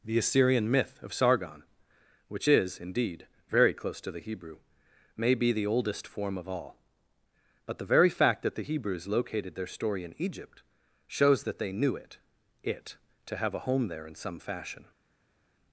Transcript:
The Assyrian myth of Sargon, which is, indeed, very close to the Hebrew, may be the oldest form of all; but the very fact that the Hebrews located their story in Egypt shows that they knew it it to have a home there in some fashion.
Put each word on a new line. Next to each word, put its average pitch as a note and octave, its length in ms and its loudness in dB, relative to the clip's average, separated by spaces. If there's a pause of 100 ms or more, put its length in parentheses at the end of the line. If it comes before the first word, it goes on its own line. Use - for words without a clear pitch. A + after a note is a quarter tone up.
The A2 140 0
Assyrian B2 540 4
myth C3 320 0
of G2+ 100 -10
Sargon, F2+ 480 2 (640)
which G#2+ 220 -2
is, G#2+ 300 4
indeed, F#2 500 -4 (220)
very A#2 240 4
close - 280 -6
to F#2 100 -6
the E2 100 -10
Hebrew, F2+ 380 -10 (580)
may A#2 160 2
be A#2+ 180 2
the G#2+ 140 0
oldest G#2+ 420 -2
form G2 300 -4
of F2 100 -8
all; F2 320 -8 (840)
but - 140 -8
the G2 120 -4
very E3 160 6
fact C3+ 360 2
that A2 120 -2
the A2 60 -6
Hebrews G2+ 480 -4
located G#2 460 -2
their F#2 120 -4
story G2+ 380 -4
in E2 120 -14
Egypt - 460 -8 (420)
shows C#3+ 380 4
that - 160 -4
they G2 140 -2
knew A2 240 0
it - 200 -16 (460)
it - 320 -6 (300)
to G#2 100 -8
have G2 180 -2
a F#2 140 -6
home B2+ 220 0
there D#2+ 180 -8
in D#2+ 80 -14
some E2+ 240 -8
fashion. - 460 -10 (880)